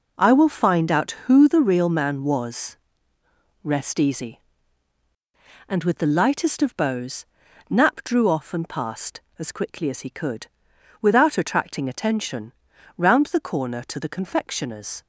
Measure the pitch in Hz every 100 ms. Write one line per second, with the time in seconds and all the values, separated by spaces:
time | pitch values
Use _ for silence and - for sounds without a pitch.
0 | _ - 190 262 311 - 202 175 160 151
1 | - - - 269 294 339 233 180 175 160
2 | 143 139 143 139 120 - - - _ _
3 | _ _ _ _ _ _ - 143 - -
4 | 143 127 120 - _ _ _ _ _ _
5 | _ _ _ _ _ - - 185 170 -
6 | 151 151 226 285 320 - 277 - 143 123
7 | 127 - - _ _ - _ 202 277 -
8 | - 240 220 156 - 170 165 151 113 110
9 | - - _ - 160 - 196 - 151 120
10 | 135 - 151 113 - _ _ _ _ _
11 | 208 226 302 - 160 175 - - 131 -
12 | 220 220 - 123 110 _ _ _ - -
13 | 180 254 294 330 - 156 127 120 - -
14 | 156 - 190 330 - - 131 107 104 -